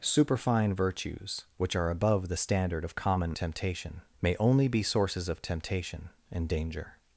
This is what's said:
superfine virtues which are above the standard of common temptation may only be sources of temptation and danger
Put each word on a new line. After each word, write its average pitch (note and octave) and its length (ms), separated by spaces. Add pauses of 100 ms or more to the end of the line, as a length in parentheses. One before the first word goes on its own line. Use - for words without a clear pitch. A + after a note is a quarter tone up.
superfine A#2 680
virtues F#2+ 720 (120)
which F#2 180
are E2+ 160
above F#2 380
the F2+ 80
standard F#2 480
of E2 100
common F2+ 400
temptation E2 680 (200)
may F2 140
only C3 320
be A2+ 160
sources F#2 460
of D#2+ 120
temptation E2 680 (200)
and E2 180
danger D#2 500 (180)